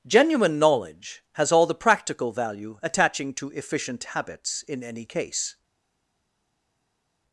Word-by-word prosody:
Genuine 265 - +5
knowledge 145 - +1
has 150 -1 +1
all 165 0 +7
the 165 - -2
practical 165 - +2
value 110 -2 -7
attaching 145 -4 +1
to 140 0 -8
efficient 140 -4 -6
habits - - -6
in 140 -4 -8
any 115 -1 -12
case. 110 - -4
140 Hz, 115 wpm, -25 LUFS, 115-165 Hz, -, all